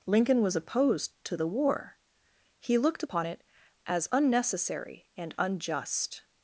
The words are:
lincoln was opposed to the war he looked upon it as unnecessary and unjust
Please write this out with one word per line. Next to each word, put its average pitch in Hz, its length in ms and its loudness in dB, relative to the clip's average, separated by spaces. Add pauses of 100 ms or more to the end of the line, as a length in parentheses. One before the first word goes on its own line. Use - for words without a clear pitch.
lincoln 233 340 4
was 190 140 2
opposed 220 580 2 (120)
to 175 120 -4
the 160 100 0
war 226 500 -2 (600)
he 240 180 0
looked 302 260 0
upon 170 260 -2
it 170 180 -8 (420)
as 175 260 -2
unnecessary 240 1040 0
and 170 200 -8
unjust - 880 -4 (180)